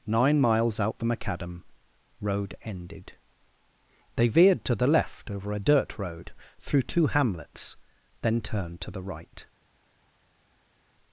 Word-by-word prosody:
Nine 125 +7 +3
miles 115 -2 +3
out 110 +1 -1
the - - -5
macadam 90 -6 -4 0.6
road 100 -1 -3
ended. 90 -5 -10 1.0
They 120 0 +3
veered 180 - +6
to 120 - +2
the 125 - +1
left 155 -6 +1
over 100 +1 -6
a 105 - -3
dirt 145 +4 +2
road, 85 -5 -7 0.3
through 135 -3 +1
two 165 -4 +3
hamlets; 110 - 0 0.5
then 115 0 +1
turned 95 -6 -4
to - - -3
the 95 -3 -8
right. 95 - -10
110 Hz, 130 wpm, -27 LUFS, 95-125 Hz, 1.0 s, veered